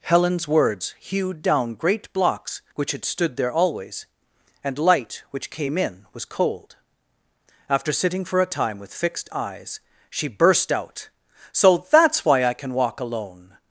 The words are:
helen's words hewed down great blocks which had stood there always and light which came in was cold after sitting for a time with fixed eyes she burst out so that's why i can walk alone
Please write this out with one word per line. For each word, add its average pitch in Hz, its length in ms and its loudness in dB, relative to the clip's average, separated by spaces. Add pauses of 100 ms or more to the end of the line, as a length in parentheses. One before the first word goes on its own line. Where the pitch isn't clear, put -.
helen's 175 460 0
words 135 520 0
hewed 185 420 -6
down 135 340 0
great 202 380 -2
blocks 165 480 -2 (140)
which 143 160 -4
had 139 140 -8
stood 151 320 -4
there 123 140 0
always 120 540 -2 (580)
and 135 140 -4
light 156 540 0
which - 180 -8
came 147 280 -6
in 107 360 -4
was - 120 -10
cold 135 500 -4 (960)
after 139 220 0
sitting 180 340 -2
for 185 160 0
a 185 40 4
time 123 340 -4
with 98 140 -16
fixed - 380 -6
eyes 101 480 -8 (300)
she - 180 -6
burst 165 440 2
out - 380 -6 (420)
so 180 400 4
that's 311 340 6
why 135 200 4
i 123 80 2
can 131 200 -8
walk 123 260 0
alone 101 560 -8 (140)